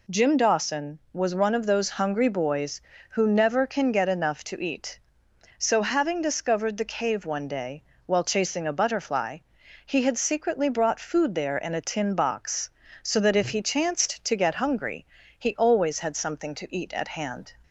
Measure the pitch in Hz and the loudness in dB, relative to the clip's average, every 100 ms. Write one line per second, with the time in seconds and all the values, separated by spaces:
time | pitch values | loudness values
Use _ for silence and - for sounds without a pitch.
0 | - 185 247 294 233 165 - 151 147 156 | -4 2 4 6 4 4 0 -6 -6 -12
1 | _ 180 185 180 202 233 214 202 196 - | _ -2 -2 2 2 2 2 2 0 -2
2 | 196 196 254 196 156 143 143 - _ - | 0 2 0 2 0 0 -4 -10 _ -20
3 | - - 214 208 220 247 262 285 269 208 | -8 0 4 4 4 2 0 0 2 2
4 | 185 180 156 147 - - 175 - - - | 2 0 -2 -4 -10 -6 -6 -6 -12 -16
5 | _ _ _ _ _ _ - 220 208 262 | _ _ _ _ _ _ 0 2 2 0
6 | 294 349 311 - - 214 220 208 220 - | 0 0 -2 -2 0 0 0 -4 -8 -4
7 | 233 214 165 147 143 139 123 147 _ _ | -2 -2 -2 -6 -4 -6 -6 -12 _ _
8 | - 180 175 196 185 175 156 147 226 220 | 0 0 2 0 0 -2 -4 0 0 0
9 | - 135 113 151 _ _ - - - 277 | -2 -2 -2 -10 _ _ -20 -20 -2 2
10 | 254 233 - 302 - 302 285 233 226 - | 2 0 -2 -2 -2 0 0 2 2 0
11 | - 339 311 160 139 139 165 165 - 208 | 0 2 2 0 -2 -2 -2 -4 -4 -2
12 | 202 185 143 110 - - - _ - - | 0 2 2 0 -6 -8 -8 _ -20 -12
13 | - 226 208 202 202 220 208 285 339 349 | -2 2 4 2 0 -2 -2 0 0 0
14 | - - - 220 175 160 269 247 127 78 | -2 -2 -4 0 0 0 -2 -2 -4 -8
15 | _ - - _ - - 233 226 165 151 | _ -20 -20 _ -4 2 4 6 4 0
16 | 165 151 160 151 151 147 - 185 156 - | -6 -4 -6 -6 -8 -10 -8 -6 -6 -6
17 | 156 - 143 123 - - _ | -6 -6 -8 -8 -14 -20 _